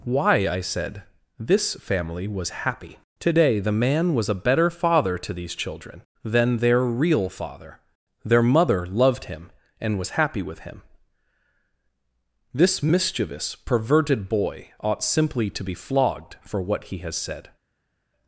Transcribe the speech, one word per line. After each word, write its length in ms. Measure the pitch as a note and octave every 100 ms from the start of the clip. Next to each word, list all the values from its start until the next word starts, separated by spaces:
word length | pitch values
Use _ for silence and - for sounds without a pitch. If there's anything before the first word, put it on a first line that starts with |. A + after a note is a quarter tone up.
Why," 440 | A#2+ C3 F#3 D3 F#2
I 140 | F2+
said," 420 | F2+ - D#2 G2 - _ _ _
this 360 | A#2 G#3 -
family 520 | - - F#2+ E2 E2+ G2+
was 220 | G2 F2
happy; 500 | - C3 A#2+ - - _ _
today 400 | E3+ D#3+ D3+ G#2+
the 120 | G2
man 440 | G#2+ B2 D3 F3
was 140 | C3+ G#2
a 60 |
better 340 | G2 B2 C#3 E3+
father 480 | E3 E3+ E3 G2+ F2+
to 140 | -
these 220 | F2+ E2+
children 480 | - - D#2+ - - _ _
than 340 | A2+ A#2 A#2+ A#2+
their 240 | A#2+ B2
real 460 | B2+ A#2 E3+ C3+ F#2+
father,... 500 | - D#2 C#2 D#2 - _ _ _ _
their 180 | G#2+ A#2
mother 440 | A#2 C#3+ E3 F#2+ F2
loved 400 | G2+ C3 A#2 -
him 260 | D#2+ F2 _ _ _
and 180 | A2 G2+
was 140 | F#2
happy 300 | - D3+ G#2+
with 180 | F2 E2
him.... 240 | - - - - _ _ _ _ _ _ _ _ _ _ _ _ _ _ _
This 280 | A#2+ F3+ -
mischievous, 760 | D3 F3+ - - F2+ C2+ - -
perverted 720 | - A#2+ A2 D3+ D3+ B2 G2
boy 440 | G#2+ F2 D2+ - _
ought 240 | G#2+ G#2+
simply 460 | - - D#3 B2 A2
to 140 | -
be 100 | F#2+
flogged 640 | F2+ - C3+ B2 D2+ - -
for 200 | - G2+
what 240 | F#2 G#2 -
he 140 | F2+
has 180 | E2+ -
said. 320 | - D2+ - _ _ _ _ _ _ _